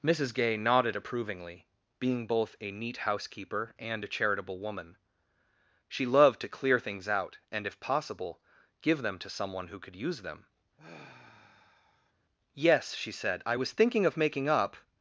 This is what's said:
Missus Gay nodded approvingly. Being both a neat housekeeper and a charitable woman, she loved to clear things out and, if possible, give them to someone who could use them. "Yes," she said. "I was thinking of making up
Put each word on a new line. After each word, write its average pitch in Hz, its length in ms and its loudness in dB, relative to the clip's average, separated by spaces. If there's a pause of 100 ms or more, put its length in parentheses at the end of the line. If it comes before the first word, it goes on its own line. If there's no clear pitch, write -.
Missus 147 280 2
Gay 113 260 2
nodded 117 380 4
approvingly. 98 720 -6 (320)
Being 123 260 0
both 113 340 0
a 104 120 -6
neat 113 260 -8
housekeeper 104 800 -4
and 113 260 -6
a 101 80 -8
charitable 98 480 -2
woman, 92 380 -8 (920)
she - 200 -4
loved 135 340 6
to - 80 -6
clear 131 320 2
things 101 300 -8
out 98 300 -2 (120)
and, 104 140 -4
if - 120 -6
possible, 92 600 -4 (400)
give 151 220 2
them 98 160 -2
to - 100 -12
someone 95 400 -6
who 95 120 -12
could 92 180 -16
use 131 240 -6
them. 80 240 -10 (2000)
"Yes," 147 400 4
she - 160 -8
said. 95 340 -4
"I 117 100 0
was 127 200 -2
thinking 220 320 4
of 156 100 4
making 147 320 0
up 120 300 2 (220)